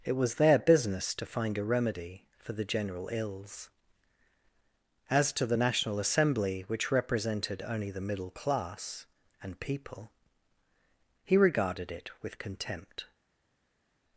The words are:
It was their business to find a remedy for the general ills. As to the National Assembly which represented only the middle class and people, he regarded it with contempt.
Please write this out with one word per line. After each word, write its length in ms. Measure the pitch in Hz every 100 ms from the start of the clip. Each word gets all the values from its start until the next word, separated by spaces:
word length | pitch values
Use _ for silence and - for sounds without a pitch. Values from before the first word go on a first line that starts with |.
It 100 | -
was 220 | 131 123
their 220 | - 156 131
business 560 | - 160 110 92 -
to 120 | - -
find 320 | 123 110 101
a 40 |
remedy 640 | 104 123 117 92 85 95 _ _
for 160 | -
the 120 | 107
general 440 | 104 110 104 90 92
ills. 580 | 117 107 95 101 - - _ _ _ _ _ _ _ _ _ _ _ _ _ -
As 220 | 139 143
to 120 | -
the 120 | 117
National 440 | 117 123 - 113 104
Assembly 600 | 98 - 156 120 98 95
which 280 | 92 110 -
represented 680 | 131 - 117 107 107 - 98
only 280 | - 113 101
the 160 | 95 98
middle 240 | 98 92
class 760 | - 139 135 87 101 - - - _ _ _
and 160 | 101 90
people, 520 | - 139 - - 113 _ _ _ _ _ _ _ _ _ _ _
he 120 | - 190
regarded 540 | 190 123 95 92 90
it 200 | 87 - -
with 180 | 107 -
contempt. 680 | 104 95 - 87 92 - - _ _ _ _ _ _ _ _ _ _